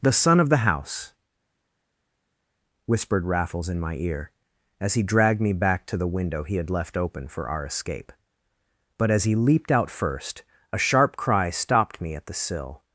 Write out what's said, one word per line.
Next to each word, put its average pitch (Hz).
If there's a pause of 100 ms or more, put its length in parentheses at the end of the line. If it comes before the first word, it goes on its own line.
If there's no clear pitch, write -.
"The 131
son 170
of 160
the 135
house!" - (1700)
whispered 104
Raffles 87
in 87
my 82
ear, 73 (500)
as 104
he 117
dragged 110
me 104
back 92
to 92
the 90
window 87
he 95
had 85
left 87
open 78
for 73
our 73
escape. - (840)
But 110
as 104
he 110
leaped 139
out 123
first - (300)
a -
sharp 135
cry 98
stopped -
me 82
at 78
the -
sill. 69 (120)